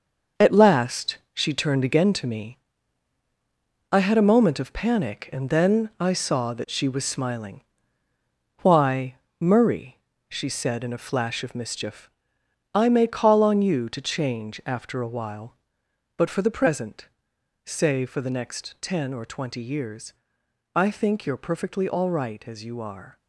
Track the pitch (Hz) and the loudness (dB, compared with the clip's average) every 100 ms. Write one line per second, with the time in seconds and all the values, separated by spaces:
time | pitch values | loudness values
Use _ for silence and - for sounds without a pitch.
0 | _ _ _ _ 208 196 214 143 120 - | _ _ _ _ 6 10 8 8 0 -4
1 | - - _ - - 139 156 135 127 151 | -8 -10 _ -6 -4 -2 0 0 2 4
2 | 139 190 127 110 107 - _ _ _ _ | 2 0 -4 -6 -10 -16 _ _ _ _
3 | _ _ _ _ _ _ _ _ _ 196 | _ _ _ _ _ _ _ _ _ 2
4 | 190 220 202 233 208 139 131 - 220 233 | 4 4 6 6 4 0 -6 -4 -2 -2
5 | 123 104 - 139 135 156 180 220 220 _ | -2 -6 -10 -8 -2 2 4 2 0 _
6 | 180 180 - 139 120 117 - - 139 135 | -2 -2 -2 -2 -2 -6 -8 -2 -2 -2
7 | - - 127 117 104 - _ _ _ _ | -6 -4 -6 -6 -10 -16 _ _ _ _
8 | _ _ _ _ _ _ 190 165 135 131 | _ _ _ _ _ _ 4 6 4 0
9 | 127 - _ _ 170 214 220 98 131 _ | -6 -12 _ _ 2 4 4 0 -8 _
10 | _ _ _ - 139 - 135 117 123 120 | _ _ _ -8 -8 -4 -4 -4 -8 -10
11 | - 131 117 - 123 123 117 - 104 - | -4 -4 -4 -6 -8 -10 -10 -8 -10 -10
12 | - _ _ _ _ _ _ 202 240 240 | -20 _ _ _ _ _ _ 2 4 4
13 | 233 - 220 214 214 202 196 139 117 - | 2 4 4 6 6 4 2 0 -2 -8
14 | - - 139 117 107 - - 120 - 131 | -8 -2 -2 -4 -10 -12 -8 -8 -6 -8
15 | 117 120 110 104 113 _ _ _ _ _ | -6 -6 -8 -10 -16 _ _ _ _ _
16 | _ - 170 - 202 - 240 147 110 - | _ -2 -2 0 -2 0 0 0 -8 -12
17 | - _ _ _ _ _ - - 160 131 | -20 _ _ _ _ _ -14 -2 0 0
18 | 127 147 127 127 120 - - - - 180 | -4 -6 -4 -6 -6 -12 -14 -14 -6 -4
19 | 135 131 113 - 127 123 117 147 117 110 | -4 -8 -10 -10 -8 -8 -8 -6 -8 -12
20 | - _ _ _ _ _ _ 165 202 - | -18 _ _ _ _ _ _ 0 0 0
21 | 208 214 - 127 - 165 190 - 190 175 | -2 -2 -4 -8 -6 -6 -6 -4 -4 -2
22 | 185 165 123 107 - 110 113 120 107 98 | -2 -2 -4 -8 -14 -12 -10 -10 -10 -12
23 | 120 _ | -18 _